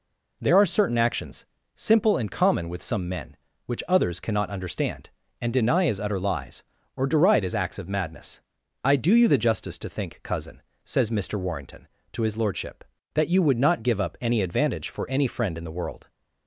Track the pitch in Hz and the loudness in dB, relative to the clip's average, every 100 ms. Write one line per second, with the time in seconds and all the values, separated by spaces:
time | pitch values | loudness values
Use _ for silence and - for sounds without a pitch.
0 | _ _ _ _ 113 180 202 - 180 117 | _ _ _ _ 4 4 4 4 2 2
1 | 117 - 73 - - _ _ - - 220 | 2 0 -8 -12 -14 _ _ -6 2 4
2 | 220 165 107 - 190 127 85 87 - 107 | 4 2 -2 2 2 2 -2 -4 -2 -2
3 | 90 90 69 - _ _ - 120 - 185 | -2 -4 -6 -16 _ _ -8 -8 0 2
4 | 104 85 - 104 104 98 92 - 139 76 | 2 -2 -2 -2 -2 -4 -6 -4 -4 -4
5 | - _ _ _ 120 120 113 165 165 101 | -16 _ _ _ -2 0 2 2 2 0
6 | 104 98 98 80 67 - _ _ _ - | -2 -2 0 -2 -4 -12 _ _ _ -4
7 | 135 151 185 180 95 104 92 - 90 98 | 0 4 4 4 2 -2 -4 -6 -4 -4
8 | 82 78 - - _ _ _ _ 131 143 | -4 -6 -10 -10 _ _ _ _ 0 2
9 | 143 233 233 131 113 110 92 - 95 - | 4 4 6 4 4 0 -4 -6 -6 -6
10 | 92 - - 87 76 - _ _ - 139 | -6 -8 -6 -4 -4 -14 _ _ -2 0
11 | 110 107 - 104 92 76 69 - - _ | 2 0 -2 -2 -2 -4 -8 -16 -20 _
12 | _ - 113 107 110 92 - - - _ | _ -2 -2 0 -2 -2 -10 -12 -20 _
13 | _ - 160 185 156 120 139 156 113 98 | _ -2 2 2 2 2 2 2 0 0
14 | 90 - 120 117 90 113 143 85 - - | -2 -2 -2 0 0 0 0 -2 -6 -6
15 | 98 135 131 - 104 82 85 82 82 - | -4 -2 -2 -2 -2 -2 -6 -4 -6 -8
16 | - _ _ _ | -20 _ _ _